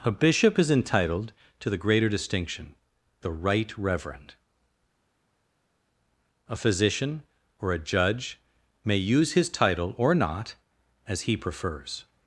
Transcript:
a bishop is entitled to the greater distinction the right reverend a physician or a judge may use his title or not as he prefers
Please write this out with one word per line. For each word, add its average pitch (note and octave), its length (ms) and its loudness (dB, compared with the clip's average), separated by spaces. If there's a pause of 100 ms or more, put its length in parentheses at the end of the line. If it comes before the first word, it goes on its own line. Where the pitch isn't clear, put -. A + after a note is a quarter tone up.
a B2 60 2
bishop D#3+ 480 4
is D#3 140 2
entitled G#2+ 600 2 (280)
to - 100 -6
the G2+ 80 -2
greater A2 320 2
distinction F2+ 640 -4 (480)
the F#2 80 -6
right G2 480 -2
reverend D#2+ 560 -6 (2250)
a A#2 80 -6
physician A2 680 0 (360)
or F#2 120 -2
a F2 60 0
judge G2 600 0 (460)
may G#2 120 0
use A#2+ 380 2
his F3 140 2
title F2+ 480 0
or C#3+ 200 2
not G2 400 -2 (500)
as F#2+ 160 -4
he A2 160 0
prefers - 680 -8 (200)